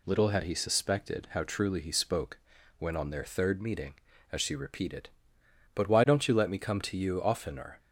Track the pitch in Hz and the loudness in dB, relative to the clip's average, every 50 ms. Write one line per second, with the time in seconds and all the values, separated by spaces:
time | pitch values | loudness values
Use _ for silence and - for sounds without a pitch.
0 | _ - 95 107 107 104 104 95 - 87 82 - - - - - - - 98 98 | _ 0 2 2 2 4 2 0 -2 -2 -4 -4 -2 -2 -2 -2 0 0 -2 -2
1 | - - - - - - - 90 80 - - - 104 98 95 85 76 80 78 - | -2 -6 -8 -8 -8 -6 -4 -4 -4 -4 -2 0 0 0 0 -2 -4 -2 -2 -2
2 | - - 90 82 71 - - _ _ _ - - - - _ _ 78 85 82 82 | 0 0 -2 -2 -2 -4 -10 _ _ _ -20 -20 -20 -20 _ _ -4 -4 -2 -2
3 | 76 73 73 71 67 - - - 92 95 98 95 104 117 87 - 71 69 71 - | -4 -4 -4 -6 -8 -6 -2 0 0 0 0 -2 -2 -6 -4 -4 -6 -10 -12 -18
4 | _ _ - - - _ - - - - 76 69 69 - - - 95 82 - 69 | _ _ -20 -20 -14 _ -4 -4 -2 -2 -2 -6 -6 -10 -6 -4 -4 -4 -4 -10
5 | - - - _ _ _ _ _ _ _ _ _ _ _ _ - 101 95 110 113 | -12 -14 -20 _ _ _ _ _ _ _ _ _ _ _ _ -2 2 6 8 8
6 | 120 135 147 143 - - 120 110 107 87 95 95 - - 104 101 - - - 92 | 8 8 6 4 4 4 4 4 4 2 0 -4 -2 -2 -2 -2 -2 -4 -4 -2
7 | 95 95 90 90 87 104 113 - - - 73 64 - - - - _ _ | -2 0 -2 0 2 0 0 0 -4 -8 -8 -8 -12 -14 -16 -18 _ _